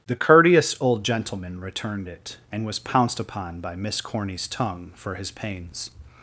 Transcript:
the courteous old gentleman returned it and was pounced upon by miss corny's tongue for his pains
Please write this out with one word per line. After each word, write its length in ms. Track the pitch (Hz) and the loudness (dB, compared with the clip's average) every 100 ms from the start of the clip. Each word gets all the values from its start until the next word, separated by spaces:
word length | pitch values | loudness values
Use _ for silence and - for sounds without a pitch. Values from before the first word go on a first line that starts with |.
| - | -4
the 80 | |
courteous 600 | 123 - 160 170 170 - - | -2 8 10 10 6 4 0
old 240 | 131 113 | 0 0
gentleman 580 | 101 113 107 101 90 90 | 0 -2 -4 -8 -8 -10
returned 460 | 92 - 110 101 92 | -10 -8 -6 -6 -8
it 300 | 85 - - _ | -12 -16 -18 _
and 120 | 107 | -6
was 140 | 110 104 | -6 -6
pounced 400 | - 131 120 - | 0 2 2 -2
upon 400 | 113 104 87 87 | -6 -8 -8 -8
by 160 | 87 | -8
miss 260 | 87 107 - | -6 -6 -6
corny's 460 | - 113 98 92 - | -6 -6 -4 -6 -10
tongue 440 | - 113 87 87 | -4 -4 -4 -14
for 200 | 85 101 | -12 -10
his 180 | 92 95 | -8 -10
pains 580 | - 110 92 87 - - - - - | -8 -8 -8 -12 -12 -14 -16 -20 -20